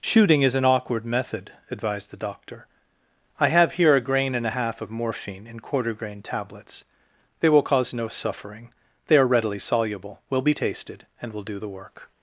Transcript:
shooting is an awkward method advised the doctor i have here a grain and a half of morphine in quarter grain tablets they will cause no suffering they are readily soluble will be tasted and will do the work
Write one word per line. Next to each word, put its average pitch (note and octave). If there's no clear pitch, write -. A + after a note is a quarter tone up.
shooting E3
is C3
an C3
awkward B2
method A#2
advised G#2
the G#2
doctor A2
i C#3+
have E3
here D#3+
a C3+
grain C3+
and A#2+
a A2
half A2+
of G#2
morphine A2
in A#2
quarter A#2
grain G#2
tablets G#2
they E3
will D3+
cause B2+
no A#2
suffering G#2+
they D#3
are C3+
readily A2
soluble G#2
will C3
be D3
tasted G2+
and A#2
will G#2+
do G2+
the G#2
work F#2+